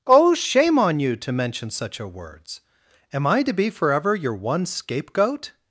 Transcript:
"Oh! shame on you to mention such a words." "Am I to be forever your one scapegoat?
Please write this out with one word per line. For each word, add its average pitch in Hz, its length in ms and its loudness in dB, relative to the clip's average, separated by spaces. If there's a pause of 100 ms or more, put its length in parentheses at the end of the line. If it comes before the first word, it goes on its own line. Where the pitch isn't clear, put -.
"Oh! 311 260 8
shame 311 460 2
on 170 200 2
you 131 160 0
to 120 160 -8
mention 123 380 -4
such - 300 -10
a 107 80 -8
words." 82 540 -16 (520)
"Am 143 140 -2
I 214 160 2
to 254 100 -2
be 196 160 0
forever 160 460 0
your 135 200 -4
one 123 300 -2
scapegoat? 196 840 -4 (200)